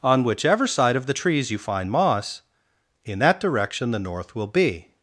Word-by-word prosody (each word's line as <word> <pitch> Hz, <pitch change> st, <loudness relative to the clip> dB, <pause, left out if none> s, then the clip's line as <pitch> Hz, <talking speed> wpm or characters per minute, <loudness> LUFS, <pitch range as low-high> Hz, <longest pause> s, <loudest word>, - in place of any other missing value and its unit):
On 130 Hz, 0 st, +4 dB
whichever 205 Hz, -, +2 dB
side 125 Hz, -, +2 dB
of 130 Hz, -1 st, -3 dB
the 140 Hz, -, -1 dB
trees 140 Hz, -3 st, 0 dB
you 105 Hz, -, -3 dB
find 95 Hz, -3 st, -5 dB
moss, -, -, 0 dB, 0.6 s
in -, -, -8 dB
that -, -, +4 dB
direction 125 Hz, -2 st, -2 dB
the 110 Hz, -, -2 dB
north 90 Hz, -1 st, -9 dB
will 105 Hz, -2 st, -5 dB
be. 100 Hz, -, 0 dB
120 Hz, 190 wpm, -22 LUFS, 100-135 Hz, 0.6 s, On